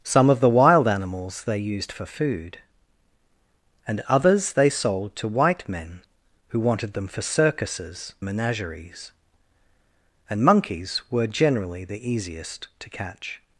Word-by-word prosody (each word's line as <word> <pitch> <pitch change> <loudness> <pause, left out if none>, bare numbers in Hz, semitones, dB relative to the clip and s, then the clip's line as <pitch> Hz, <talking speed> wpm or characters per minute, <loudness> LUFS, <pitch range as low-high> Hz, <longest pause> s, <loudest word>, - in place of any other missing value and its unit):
Some 130 +1 +5
of 140 -3 +5
the 130 0 +6
wild 135 +4 +7
animals 95 -2 -4
they 115 -3 -3
used 105 -1 -5
for - - -10
food, 125 - -5 1.3
and 105 -1 -4
others 185 +9 +4
they 140 +1 +5
sold 100 -6 -3
to 110 - -5
white 140 +11 +1
men 85 -1 -10 0.5
who 115 - -2
wanted 115 -2 -1
them 100 -1 -6
for 95 - -9
circuses 155 -1 -1
menageries. 100 -6 -6 1.2
And 105 +3 -2
monkeys 140 - +3
were 120 -2 0
generally 110 - 0
the 105 +6 -9
easiest 90 -9 -7
to - - -14
catch. - - -10
110 Hz, 130 wpm, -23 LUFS, 95-130 Hz, 1.3 s, wild